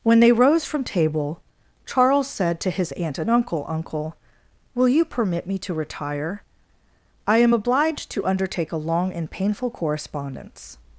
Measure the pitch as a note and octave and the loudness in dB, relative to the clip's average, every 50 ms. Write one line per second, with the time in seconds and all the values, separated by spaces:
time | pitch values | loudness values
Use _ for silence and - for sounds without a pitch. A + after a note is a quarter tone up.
0 | _ A3+ A3+ A#3 A#3 A#3 A#3+ A3+ B3 C#4 D#4 E4 - - - C#4 B3+ - - F#3 | _ 4 6 8 8 6 6 6 6 4 4 2 0 -2 -6 -4 -6 -2 0 0
1 | D#3+ D#3 D3 D3+ C#3+ C#3+ E3 - _ _ _ _ _ _ _ _ _ - - B3+ | 0 0 0 -2 -4 -4 -6 -8 _ _ _ _ _ _ _ _ _ -4 2 2
2 | B3+ B3+ C#4 C#4+ C4 - - - F#3+ E3+ E3 D#3+ - F#3 E3+ - F3+ - - - | 4 4 4 2 0 -2 -4 -2 -2 -2 0 -2 -2 -4 -2 -2 -4 -4 -4 -6
3 | E3+ D#3+ C3+ - E3 G#3+ A#3 A#3+ A#3+ - F3+ D3+ - - D#3+ D#3+ D#3+ - - D3+ | -6 -6 -4 -4 0 2 2 2 2 0 -4 -4 -4 -4 -6 -6 -6 -4 -6 -6
4 | D3+ D#3 - _ _ _ _ _ _ _ _ _ _ _ _ A#3+ B3+ B3 B3+ D#4 | -6 -6 -10 _ _ _ _ _ _ _ _ _ _ _ _ 2 2 4 4 2
5 | E4 - - - A3 F#3+ E3+ E3+ - F3 G3 F#3 - - E3+ D#3 D3+ D3+ - - | 0 0 0 -2 0 0 -2 -2 -2 -4 -6 -6 -4 -4 -4 -4 -4 -6 -8 -8
6 | D3 D3 D3 D3 D3+ D#3+ G3+ G#3 _ _ _ _ _ _ _ _ _ _ _ _ | -6 -6 -4 -4 -4 -6 -6 -8 _ _ _ _ _ _ _ _ _ _ _ _
7 | _ _ _ _ _ - A3 A#3 A#3+ A#3 A#3 A3 G3+ A#3+ B3 C#4 D4+ D#4+ D4+ - | _ _ _ _ _ 2 4 6 6 6 4 2 2 0 2 2 2 0 -2 -4
8 | - _ - A3+ - F#3 G3 F#3 F#3+ F#3 - - E3 - - D#3 D#3 D#3+ E3 E3+ | -10 _ -6 -2 0 0 0 0 -2 -2 -2 -4 -4 -2 -4 -4 -2 0 0 0
9 | F3+ F#3 - E3+ D#3+ - - - F#3 G#3 G#3 - B3+ A#3+ - - E3+ D3+ D3+ D3+ | 0 -2 -4 -6 -8 -8 -4 -2 -2 -2 -2 -2 -4 -6 -4 -4 -2 -2 -2 -4
10 | - - - D3 C#3 C#3 C3+ C3+ - - _ - - - - - - _ - | -6 -8 -8 -8 -8 -8 -10 -10 -14 -16 _ -20 -20 -20 -20 -20 -20 _ -20